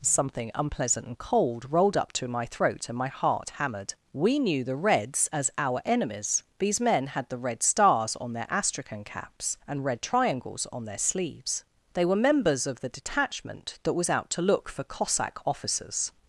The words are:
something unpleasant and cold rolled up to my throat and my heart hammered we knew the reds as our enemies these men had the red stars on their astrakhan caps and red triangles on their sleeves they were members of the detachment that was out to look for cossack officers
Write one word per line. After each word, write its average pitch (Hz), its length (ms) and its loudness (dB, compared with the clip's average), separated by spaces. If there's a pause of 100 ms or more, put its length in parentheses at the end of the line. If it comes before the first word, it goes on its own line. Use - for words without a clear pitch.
something 131 540 0
unpleasant 143 500 -2
and 117 120 -10
cold 123 520 0
rolled 180 260 4
up - 180 0
to - 140 -4
my 120 180 -4
throat - 440 0
and 120 80 -4
my 127 100 -2
heart 135 500 0
hammered 107 360 -4 (200)
we 214 260 2
knew 165 240 2
the 131 120 -2
reds 143 560 2
as 147 260 0
our 127 280 0
enemies 135 580 -2 (160)
these 202 220 0
men 185 260 2
had 139 220 -6
the 127 80 -6
red 120 240 -4
stars 143 580 4
on 120 140 -6
their 117 160 -6
astrakhan 139 540 -2
caps - 540 -8 (100)
and 143 160 -4
red 131 160 0
triangles 143 720 0
on 123 140 -6
their 214 120 -10
sleeves 135 680 -4 (300)
they 175 120 2
were 185 100 4
members 202 500 4
of 135 140 -4
the 131 80 -6
detachment - 960 -6
that 160 100 2
was 175 140 2
out 143 240 0
to 170 100 -2
look 190 280 2
for - 140 -8
cossack - 640 -4
officers - 680 -4 (160)